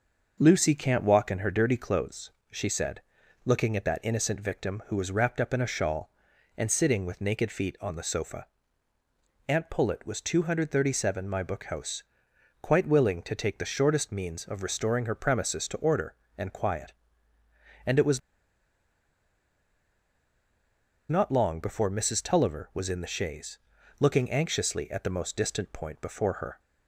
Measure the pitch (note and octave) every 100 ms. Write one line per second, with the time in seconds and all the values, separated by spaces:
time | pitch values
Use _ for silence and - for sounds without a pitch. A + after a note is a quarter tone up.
0 | _ _ _ _ D3 F#3 - D3 C3+ B2
1 | G#2 G#2 - G2 G2+ G2+ A#2 B2 - F#2
2 | B1+ - - _ _ - G2+ - C#2 -
3 | _ _ _ _ B2+ B2 A2+ G#2 E2 D#2+
4 | A2 A2 - G2+ G#2 F2+ G2 G2+ - G2+
5 | F#2 G2 B2 - B2 B2+ A#2+ - D#2+ D#2
6 | - _ _ _ _ - A2 - D#3+ G#2+
7 | F2+ - G2+ A2 A2 - F#2+ - G2+ E2
8 | - E2+ D#2 - - _ _ _ _ _
9 | _ _ _ _ - D#3 - - A#2 E2
10 | - G2 - E3 E3 E3 D#3 C#3+ C#3 C3
11 | G#2 F#2+ G2 G2 F2 G2 - D#2 - -
12 | _ _ _ _ _ _ - D#3+ D#3 D3+
13 | A#2 F2 - G#2+ G#2+ - F2 - C#3 D3+
14 | - G2+ F2+ E2 - G2+ F#2+ - A2 A#2+
15 | A#2 G#2+ - B2 - D#2+ - - D#3 D3
16 | D#2 _ _ - F#2+ - G#2+ D#2+ C2+ _
17 | _ _ _ _ _ _ - - - C3
18 | D3 C3 _ _ _ _ _ _ _ _
19 | _ _ _ _ _ _ _ _ _ _
20 | _ _ _ _ _ _ _ _ _ _
21 | - E3 G#3 C3 G2+ D#2+ G2 - G2+ G2+
22 | - A2 - F3+ A2 D2 - F#2 F#2 F2+
23 | E2+ - F2 D2 - - _ _ - _
24 | C#3+ C#3 B2+ C3 E3 - - - D2 F#2+
25 | F#2+ F#2 E2 - F2 - F#2+ - D#2 D2+
26 | - - G2+ - B1+ - _ _